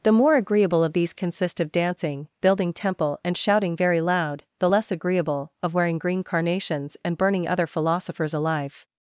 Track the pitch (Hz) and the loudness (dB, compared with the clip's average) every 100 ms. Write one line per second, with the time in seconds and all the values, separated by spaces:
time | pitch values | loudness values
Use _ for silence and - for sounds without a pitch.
0 | 220 220 285 294 196 208 190 170 165 170 | 4 4 6 4 2 2 4 4 2 0
1 | 170 - 175 - 180 - 156 175 175 175 | -2 -2 -6 -2 -4 -2 -2 0 -2 -2
2 | 156 139 147 _ 185 196 180 - 202 185 | -6 -6 -12 _ 2 2 0 -2 -4 -2
3 | 151 143 175 175 - 208 190 165 180 170 | -2 -2 -4 -2 2 2 2 0 0 2
4 | 170 180 156 143 _ _ 180 202 - 170 | 2 0 -2 -6 _ _ 2 2 0 -4
5 | 180 185 160 143 143 _ 175 175 175 165 | 0 0 0 -4 -6 _ -4 0 0 0
6 | 180 185 180 170 170 185 - 151 143 - | -2 -2 -2 -2 0 -2 -2 -4 -6 -6
7 | 175 170 190 196 170 180 165 160 160 175 | -4 0 0 0 -2 -2 -2 0 0 0
8 | - - 156 151 160 156 139 - _ _ | -4 -6 -4 -2 -2 -2 -4 -12 _ _